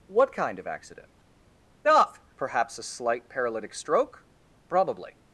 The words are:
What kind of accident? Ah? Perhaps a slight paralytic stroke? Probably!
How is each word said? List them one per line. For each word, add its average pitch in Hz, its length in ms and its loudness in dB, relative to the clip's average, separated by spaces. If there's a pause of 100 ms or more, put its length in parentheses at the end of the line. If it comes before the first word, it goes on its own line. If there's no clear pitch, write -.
What 233 240 2
kind 117 280 -4
of 87 80 -12
accident? - 420 -12 (760)
Ah? 294 280 6 (220)
Perhaps 123 420 -2
a 113 40 -14
slight 120 460 -4
paralytic 113 460 -4
stroke? - 520 -2 (420)
Probably! 147 460 -2 (200)